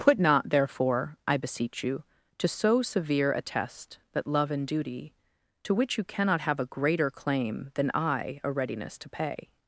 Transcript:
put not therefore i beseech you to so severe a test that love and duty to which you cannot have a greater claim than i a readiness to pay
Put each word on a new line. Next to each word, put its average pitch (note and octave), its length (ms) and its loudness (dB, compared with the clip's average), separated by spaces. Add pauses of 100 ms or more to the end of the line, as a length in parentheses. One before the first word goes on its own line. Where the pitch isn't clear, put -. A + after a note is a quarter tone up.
put C#4+ 180 6
not D3+ 320 4
therefore C#3 680 2 (100)
i C#3+ 80 2
beseech B2 480 -4
you C3+ 220 -4 (320)
to - 100 0
so A3 340 2
severe D3 520 0
a C3 80 -2
test - 580 -6 (140)
that - 120 -2
love D3 240 0
and C#3+ 160 -2
duty C#3+ 480 -6 (500)
to G3+ 120 0
which B3 220 0
you G#3 80 -2
cannot G3 340 0
have D3 180 0
a C3+ 80 -2
greater D3 460 0
claim C3+ 640 -2
than C#3 200 0
i C#3+ 520 -2
a C#3+ 40 0
readiness B2+ 500 -4
to - 100 -16
pay - 400 -6 (200)